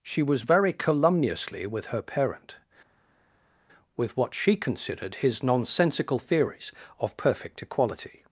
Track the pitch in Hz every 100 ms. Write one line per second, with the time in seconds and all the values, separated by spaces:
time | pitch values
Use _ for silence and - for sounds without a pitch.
0 | - - 143 139 113 180 196 - - 147
1 | 156 180 123 82 - 90 98 110 - 113
2 | - - 127 - - - _ _ _ _
3 | _ _ _ _ _ _ _ _ _ -
4 | 117 - 120 - - 208 - 98 - -
5 | 95 - 135 117 127 127 113 - 170 -
6 | - 127 - 165 123 - - - - -
7 | 110 - 143 120 - - - - 120 92
8 | - - _